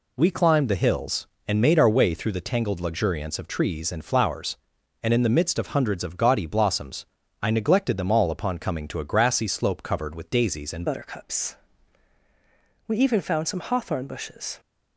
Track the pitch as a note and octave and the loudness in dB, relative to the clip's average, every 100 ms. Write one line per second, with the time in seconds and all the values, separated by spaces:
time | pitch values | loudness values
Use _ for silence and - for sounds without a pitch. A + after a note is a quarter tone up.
0 | _ - F3+ - E3+ D#3 B2+ F#2 B2+ D2+ | _ 2 2 4 4 4 4 2 2 2
1 | C#2 - - _ - G#2+ B2 E3 A#2+ A2 | -2 -8 -8 _ -2 2 4 6 6 6
2 | G#2 E2 A2+ F#2 - A#2+ G#2+ F2+ F2 E2 | 2 2 -2 -4 -2 -2 0 -2 -4 0
3 | G#2 D#2+ D2+ - F2 - C3+ D#2+ D#2+ E2 | 0 0 -4 -8 -8 -2 -2 -2 -4 -6
4 | - B2+ G2 D#2 E2+ - _ _ _ _ | -2 2 2 -2 -8 -12 _ _ _ _
5 | A2+ A#2 A#2+ C3 F3+ - G#2 C#3+ A#2 F#2 | 0 2 4 2 2 -2 -2 0 0 -2
6 | F2 F2 A#2 B2+ E2 G#2+ G#2 - C#2+ - | -6 0 2 2 0 0 2 0 -8 -14
7 | - _ _ _ G#2 A2+ G#2+ F#3+ E3 G2 | -16 _ _ _ 0 0 4 2 2 -2
8 | F#2 A2+ F2 D2+ G2 F2 - E2 D2+ E2 | 2 2 2 0 -4 -4 -4 -4 -4 -8
9 | D2+ G#2 B2 - G#2+ - A2 F2+ - F2+ | -2 2 2 0 -4 -2 -2 -2 -4 -4
10 | D#2 E2 E2 A#2+ A2+ D2+ D2 E2 F2 - | -4 -8 -2 0 0 -2 -8 -6 -6 -6
11 | - - - - - - _ _ _ _ | -10 -16 -8 -8 -8 -12 _ _ _ _
12 | _ _ _ _ _ _ _ _ - A3 | _ _ _ _ _ _ _ _ -6 0
13 | C4 G#3+ - D#3+ D#3 F#3 - B3 - C#3 | 2 2 0 -2 -2 -6 -2 -4 -2 -6
14 | C#3 - - - - - _ _ _ | -4 -10 -10 -10 -12 -12 _ _ _